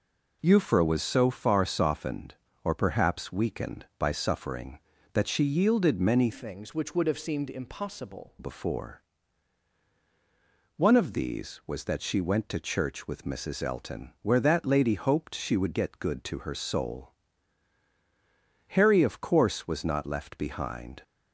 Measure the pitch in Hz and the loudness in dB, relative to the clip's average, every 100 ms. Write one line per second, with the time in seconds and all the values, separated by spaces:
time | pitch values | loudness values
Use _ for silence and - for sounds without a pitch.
0 | _ _ _ _ 160 202 - 104 82 80 | _ _ _ _ 6 6 6 4 4 2
1 | - 135 127 - 120 101 92 - 80 73 | 2 2 2 2 2 2 2 2 0 0
2 | 69 50 - - _ _ 85 80 92 92 | -4 -8 -12 -20 _ _ -4 0 0 2
3 | 87 - - 92 113 - - - - _ | 0 0 -6 -2 -2 -2 -8 -8 -16 _
4 | 76 76 - 80 71 64 62 69 _ _ | -2 0 -2 -4 -4 -8 -10 -16 _ _
5 | _ 110 104 - 143 147 202 226 175 95 | _ -2 -2 0 0 2 2 4 2 2
6 | 90 123 120 - 117 92 107 156 147 180 | 2 4 2 -2 -12 -12 -8 -8 -4 0
7 | 156 143 - 147 143 131 127 - 202 - | 0 -2 -4 -4 -4 -8 -12 -10 -10 -8
8 | 107 95 - - 67 - 90 64 57 - | -12 -12 -16 -12 -12 -6 -4 -4 -6 -16
9 | _ _ _ _ _ _ _ _ _ _ | _ _ _ _ _ _ _ _ _ _
10 | _ _ _ _ _ _ _ - 180 247 | _ _ _ _ _ _ _ 2 6 6
11 | 151 95 62 55 - - - 73 - 78 | 4 -2 -2 -4 -8 -14 -8 -6 -2 -4
12 | - 101 85 104 - 87 - - 73 - | 0 -2 2 0 0 -6 -4 -2 -2 -4
13 | - 71 69 64 78 67 67 62 - 58 | -10 -8 -6 -6 -6 -4 -4 -6 -8 -10
14 | 64 _ 98 123 131 165 - 139 120 101 | -12 _ 0 2 4 0 2 2 4 2
15 | - 143 - - - 104 92 78 90 _ | 0 0 -2 -12 -2 0 0 -2 -4 _
16 | 90 67 - 85 76 71 - 82 60 64 | -4 -4 -6 -8 -6 -8 -4 -2 -2 -8
17 | 65 _ _ _ _ _ _ _ _ _ | -14 _ _ _ _ _ _ _ _ _
18 | _ _ _ _ _ _ _ 185 214 202 | _ _ _ _ _ _ _ 4 6 6
19 | 123 - - 165 113 - - 78 82 73 | 4 0 2 4 4 0 -6 -4 0 -2
20 | 71 73 - - 71 - 64 60 60 65 | -2 -6 -8 -8 -8 -4 -6 -8 -12 -16
21 | _ _ _ | _ _ _